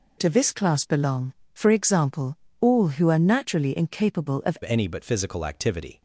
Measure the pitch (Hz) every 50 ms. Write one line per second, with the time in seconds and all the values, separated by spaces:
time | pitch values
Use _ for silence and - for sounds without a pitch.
0 | _ _ _ _ - 175 151 240 277 - - - 202 175 151 143 - _ 156 147
1 | 143 139 135 127 127 131 - - - _ _ - - 214 220 208 - - 202 175
2 | 151 135 - 156 135 131 151 _ - - _ _ 226 240 247 240 202 160 135 143
3 | 175 165 160 160 165 185 226 269 277 - - 165 143 135 135 - 165 160 - -
4 | 214 208 - 180 151 143 135 139 - 180 160 - - - 117 117 104 87 87 85
5 | - - 123 101 95 92 - 87 80 76 73 _ - 117 92 82 76 62 - _